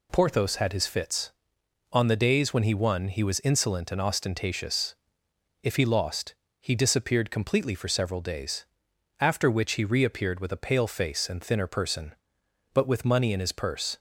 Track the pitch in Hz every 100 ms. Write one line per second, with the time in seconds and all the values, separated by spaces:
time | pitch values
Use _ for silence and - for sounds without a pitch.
0 | _ - 180 - 98 - 98 95 - -
1 | 82 - - _ _ _ _ _ _ 127
2 | 120 110 120 139 143 123 107 101 110 92
3 | 95 95 101 95 135 143 117 90 87 95
4 | 98 - 98 87 95 - 80 - - -
5 | _ _ _ _ _ _ 131 - 120 110
6 | 80 - - _ _ _ - 117 131 131
7 | - 120 110 113 101 214 131 95 95 -
8 | 92 90 87 76 67 - - _ _ _
9 | _ _ 147 - 147 113 110 - 104 127
10 | 123 - 98 90 95 95 - 131 117 -
11 | 85 - - 87 - 110 92 - 87 -
12 | 78 - _ _ _ _ _ 135 131 120
13 | 123 123 120 98 90 - 98 71 - -